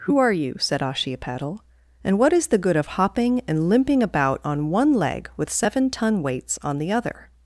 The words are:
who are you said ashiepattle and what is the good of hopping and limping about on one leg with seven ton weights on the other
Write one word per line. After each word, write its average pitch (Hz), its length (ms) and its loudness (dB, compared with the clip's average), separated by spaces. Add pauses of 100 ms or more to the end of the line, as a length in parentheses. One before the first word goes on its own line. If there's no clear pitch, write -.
who 285 120 2
are 254 140 4
you 151 280 -2
said - 220 -2
ashiepattle 135 760 -6 (440)
and 190 140 2
what 269 160 4
is 339 140 2
the 220 100 2
good 180 180 2
of 151 120 2
hopping 240 600 0
and 160 220 0
limping 262 340 4
about 139 400 0
on 147 260 -2
one 254 240 2
leg 175 440 -2
with 156 120 -4
seven 262 400 0
ton 220 320 0
weights 131 420 -4
on 143 140 -2
the 156 140 -4
other - 400 -4 (140)